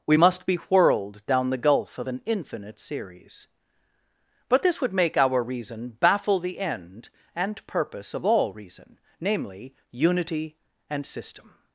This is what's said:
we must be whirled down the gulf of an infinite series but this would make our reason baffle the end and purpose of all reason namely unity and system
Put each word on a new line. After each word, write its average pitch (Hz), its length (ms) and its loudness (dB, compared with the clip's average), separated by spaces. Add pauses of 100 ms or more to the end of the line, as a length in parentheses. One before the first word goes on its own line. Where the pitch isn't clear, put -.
we 156 120 6
must 170 300 4
be 185 100 2
whirled 113 680 2
down 127 240 2
the 131 80 -2
gulf 127 400 2
of 127 120 -6
an 127 180 -6
infinite 120 540 -6
series 92 680 -8 (1000)
but 262 140 4
this 359 180 0
would 202 120 -2
make 175 240 2
our 131 260 4
reason 117 560 -6
baffle 196 400 2
the 180 200 -6
end 110 500 -6 (260)
and 202 320 -4
purpose 143 480 -4
of 131 100 -4
all 170 280 2
reason - 480 -14 (200)
namely 135 560 -4 (160)
unity 156 680 0 (320)
and 143 160 -4
system - 500 -8 (180)